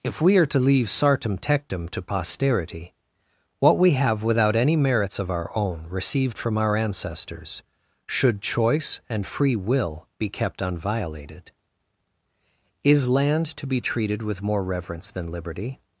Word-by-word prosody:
If - - -5
we 185 +5 +5
are 170 -4 +5
to 140 - +1
leave 130 -2 +3
sartum 130 -3 +3
tectum 140 - -2
to - - -5
posterity, 90 - -2 0.6
what - - +5
we 180 0 +5
have 115 -6 +1
without 115 -1 +2
any 130 +8 +3
merits 125 -11 +1
of 95 -2 -4
our 85 -2 -5
own 90 -7 -3
received 120 - +2
from 115 -2 -2
our 110 -1 +1
ancestors, 105 -3 -3 0.5
should 115 -6 +2
choice 120 +9 +1
and 105 -5 -4
free 140 -3 0
will 100 - -2
be 110 - -2
kept 100 - -5
unviolated? 90 -4 -6 1.3
Is 145 -3 +5
land 145 +5 +2
to 140 - -6
be 130 -1 0
treated 110 -2 -2
with 105 -3 -5
more 105 -1 -1
reverence 90 +1 -5
than 85 -4 -7
liberty? 85 +9 -8
110 Hz, 150 wpm, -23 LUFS, 95-135 Hz, 1.3 s, we